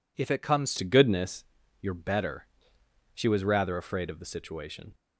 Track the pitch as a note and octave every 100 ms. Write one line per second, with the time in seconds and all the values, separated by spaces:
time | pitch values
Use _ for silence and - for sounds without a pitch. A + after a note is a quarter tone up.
0 | _ - C3 - - D3 C#3 - F#2 B2+
1 | C3 F2+ F#2 - - _ _ _ G2 F2
2 | E2 G#2 F2 C2+ - _ _ _ _ _
3 | _ - A#2 G#2 F#2+ G#2 F#2 F2 - F#2+
4 | E2+ E2 F2+ E2+ - D#2+ D2+ - F2+ -
5 | _